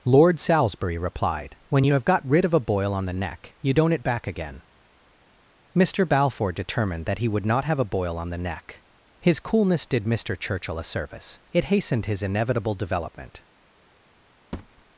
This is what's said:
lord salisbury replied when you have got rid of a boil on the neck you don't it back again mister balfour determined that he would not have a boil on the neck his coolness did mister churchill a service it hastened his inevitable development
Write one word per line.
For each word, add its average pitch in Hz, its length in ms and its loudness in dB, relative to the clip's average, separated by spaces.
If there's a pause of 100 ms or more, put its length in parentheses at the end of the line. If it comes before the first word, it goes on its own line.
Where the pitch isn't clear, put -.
lord 147 340 8
salisbury 110 580 0
replied 82 640 -4 (100)
when 139 160 4
you 139 100 4
have 135 120 0
got 185 200 2
rid 156 200 4
of 165 80 2
a 160 80 4
boil 101 320 0
on 95 120 -2
the 92 80 -4
neck 92 480 -6
you 135 120 0
don't 156 180 4
it 151 120 -2
back 120 260 -4
again 76 340 -10 (1120)
mister 180 300 2
balfour 135 480 0
determined 87 520 -4
that 101 140 -4
he 117 80 -2
would 104 180 -2
not 120 200 0
have 147 160 0
a 101 100 -2
boil 90 260 -2
on 85 120 -6
the 85 80 -6
neck 87 460 -8 (360)
his 170 220 2
coolness 190 460 2
did 110 200 0
mister 113 300 -2
churchill 87 420 -6
a 80 60 -8
service - 560 -6 (100)
it 175 140 0
hastened 156 400 0
his 101 180 -2
inevitable 107 520 -2
development 90 680 -8 (1500)